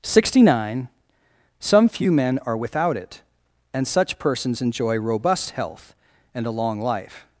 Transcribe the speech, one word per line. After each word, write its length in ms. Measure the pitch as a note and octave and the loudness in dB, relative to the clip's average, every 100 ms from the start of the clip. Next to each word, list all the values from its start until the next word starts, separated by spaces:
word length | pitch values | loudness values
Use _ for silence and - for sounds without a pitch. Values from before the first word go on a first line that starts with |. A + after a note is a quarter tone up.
Sixty 480 | - F3+ - C4 A3 | 4 2 4 6 6
nine 380 | A#2+ G#2+ A#2+ B2 _ _ _ _ _ _ _ | 6 -2 -6 -8 _ _ _ _ _ _ _
Some 280 | - G3+ A3+ | 2 4 4
few 240 | - F#3+ | 2 2
men 280 | D#3 B2+ C3 - | 2 2 -2 -2
are 100 | A2+ | -4
without 400 | A#2 D#3 E3+ A#2 | -4 -2 -2 -4
it, 240 | F2+ - _ _ _ _ _ | -8 -20 _ _ _ _ _
and 160 | C3 C3 | -6 -2
such 300 | F#3 F#3 - | 0 -2 -2
persons 420 | D3+ B2+ C3 A#2 | -2 -2 -4 -2
enjoy 380 | B2 - A#2 A2+ | -4 -2 -2 -2
robust 540 | A2 A2 F3 F#3 - | -2 -2 0 -2 -4
health 440 | - F2 - - _ _ _ _ | -8 -8 -10 -20 _ _ _ _
and 140 | B2 A#2 | -8 -6
a 40 | |
long 300 | A2+ A2+ G#2 | -4 -4 -4
life. 460 | A#2+ G#2+ - - _ _ | -4 -6 -8 -20 _ _